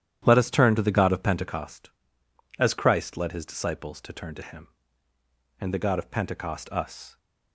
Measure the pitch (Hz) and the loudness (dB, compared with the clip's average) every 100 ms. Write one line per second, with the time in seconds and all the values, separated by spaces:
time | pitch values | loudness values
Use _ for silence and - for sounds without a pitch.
0 | _ _ - 120 120 - 120 110 104 101 | _ _ 6 6 4 4 6 6 2 4
1 | 92 92 107 90 90 80 73 - - _ | 4 4 0 -2 -4 -8 -10 -16 -20 _
2 | _ _ _ _ _ - 123 - 131 92 | _ _ _ _ _ 0 0 2 2 2
3 | - - 85 87 80 - 87 78 76 73 | -2 -6 -4 -6 -10 -6 -6 -6 -10 -14
4 | - - 82 76 - 87 82 _ _ _ | -16 -12 -12 -12 -14 -16 -20 _ _ _
5 | _ _ _ _ _ _ 95 92 101 90 | _ _ _ _ _ _ -4 -2 -2 -2
6 | - 117 95 90 85 78 - 92 - - | -4 -6 -6 -6 -8 -10 -6 -6 -6 -14
7 | - _ _ _ _ | -20 _ _ _ _